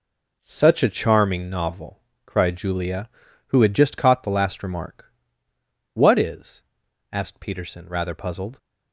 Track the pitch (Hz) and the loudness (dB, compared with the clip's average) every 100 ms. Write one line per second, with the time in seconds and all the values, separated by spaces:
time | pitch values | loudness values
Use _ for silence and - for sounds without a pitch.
0 | _ _ _ _ _ - 156 - 113 - | _ _ _ _ _ 4 4 4 -2 0
1 | - 110 101 90 90 92 85 90 78 _ | 2 4 4 -2 -6 -4 -4 -6 -16 _
2 | _ _ _ 107 90 87 98 92 90 92 | _ _ _ 0 0 0 -4 -4 -4 -6
3 | 110 _ _ _ _ 131 107 101 135 - | -8 _ _ _ _ 4 4 4 0 2
4 | 127 127 - 98 98 - 95 87 80 - | 0 2 -2 -2 -2 -4 -8 -8 -10 -14
5 | _ _ _ _ _ _ _ _ _ - | _ _ _ _ _ _ _ _ _ 2
6 | 156 240 87 - - - _ _ _ _ | 4 4 0 -6 -20 -20 _ _ _ _
7 | _ 101 98 _ - 92 90 85 85 87 | _ -8 -8 _ -10 -10 -10 -16 -8 -6
8 | 85 85 92 87 101 131 _ _ _ | -4 -6 -8 -6 -10 -12 _ _ _